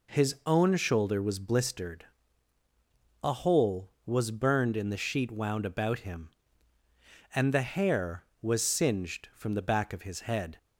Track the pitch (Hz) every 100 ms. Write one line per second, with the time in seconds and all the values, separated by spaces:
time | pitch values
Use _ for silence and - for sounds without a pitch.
0 | _ 147 135 - - 160 185 180 - 113
1 | 101 101 101 98 98 120 123 - 90 80
2 | - _ _ _ _ _ _ _ _ _
3 | _ _ 143 123 180 170 110 92 98 _
4 | - 123 113 110 131 139 120 110 101 98
5 | - 143 120 107 107 107 101 90 110 120
6 | 98 85 80 _ _ _ _ _ _ _
7 | - - _ 139 135 139 123 - 196 123
8 | 87 85 _ _ 113 113 - - 156 101
9 | 87 - - _ 110 101 98 107 104 95
10 | 101 87 - 113 85 80 _